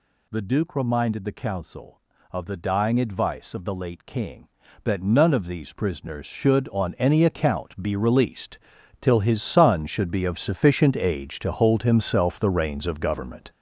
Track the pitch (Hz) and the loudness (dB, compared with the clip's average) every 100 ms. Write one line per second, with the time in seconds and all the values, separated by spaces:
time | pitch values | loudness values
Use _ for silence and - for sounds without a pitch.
0 | _ _ _ 110 98 135 160 139 123 120 | _ _ _ -8 -2 -2 -2 -2 0 0
1 | 120 107 98 - 117 95 - - - _ | 0 -2 -6 -6 -6 -6 -10 -16 -18 _
2 | _ _ _ 92 85 95 95 95 107 120 | _ _ _ -8 -6 -6 -2 0 2 0
3 | 123 98 95 71 - 107 90 92 90 87 | -2 -2 -4 -4 -10 -8 -6 -6 -8 -12
4 | - 131 92 64 - _ _ - - 98 | -10 -8 -8 -10 -20 _ _ -8 -4 -2
5 | 95 123 165 139 87 87 71 - 104 82 | 2 4 4 2 -2 -8 -10 -6 -4 -4
6 | - 73 - - 139 135 131 98 90 - | -10 -12 -12 -2 2 2 0 -4 -4 0
7 | 127 156 165 - 143 87 - - 98 101 | 2 4 2 2 -2 -2 -8 -6 -4 0
8 | 113 127 110 - - - _ _ _ _ | 2 4 2 -4 -18 -20 _ _ _ _
9 | - 117 101 110 - - 151 90 78 - | 2 4 2 0 2 6 6 4 -2 -4
10 | 90 95 90 87 - 95 151 - 143 127 | -2 0 -2 -4 -6 4 4 6 2 2
11 | 92 71 69 - - - 113 110 120 117 | -2 -2 -8 -6 -6 2 2 4 4 2
12 | - 104 87 - 104 87 80 71 85 78 | 4 0 0 0 0 0 -2 -2 -6 -4
13 | 82 71 62 62 - _ | -4 -4 -6 -14 -20 _